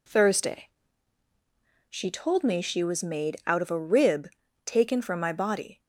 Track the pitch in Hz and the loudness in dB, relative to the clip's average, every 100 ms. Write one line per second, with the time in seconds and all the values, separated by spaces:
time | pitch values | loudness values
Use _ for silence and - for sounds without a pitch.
0 | _ 220 202 190 - - - _ _ _ | _ 4 6 4 -2 -8 -18 _ _ _
1 | _ _ _ _ _ _ _ _ _ - | _ _ _ _ _ _ _ _ _ -8
2 | 185 - 320 359 269 175 175 180 175 170 | -6 -4 0 0 2 0 -2 -2 -2 -2
3 | 175 156 151 - - 175 175 170 160 233 | -4 -4 -4 -4 -2 0 0 -4 2 4
4 | 269 147 147 _ _ _ - 233 233 247 | 4 2 -6 _ _ _ -2 0 2 0
5 | 226 175 170 165 208 208 - - | -4 -4 -4 -2 -4 -4 -8 -16